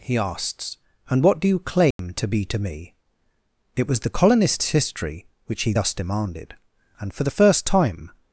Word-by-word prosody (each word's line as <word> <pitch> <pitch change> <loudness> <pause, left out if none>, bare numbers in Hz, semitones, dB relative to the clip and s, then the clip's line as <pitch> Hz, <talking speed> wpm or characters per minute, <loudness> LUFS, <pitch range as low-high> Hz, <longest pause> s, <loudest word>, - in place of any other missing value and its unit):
he 125 -3 -2
asks, 95 -6 -4 0.3
"and 130 +2 +2
what 185 -2 +5
do 195 - 0
you 190 -1 +2
claim 140 - 0
to 110 - -3
be 105 0 -1
to 105 +4 -4
me?" 90 -4 -9 0.8
It 125 - -1
was 130 -5 -1
the 115 - -3
colonists' 195 - +4
history 85 - -2 0.2
which - - -4
he 110 - 0
thus 105 -2 +1
demanded, 100 -3 -6 0.4
and 100 -2 -9
for - - -4
the 140 - -1
first 205 +3 +5
time. 100 - +1
115 Hz, 180 wpm, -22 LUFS, 95-155 Hz, 0.8 s, what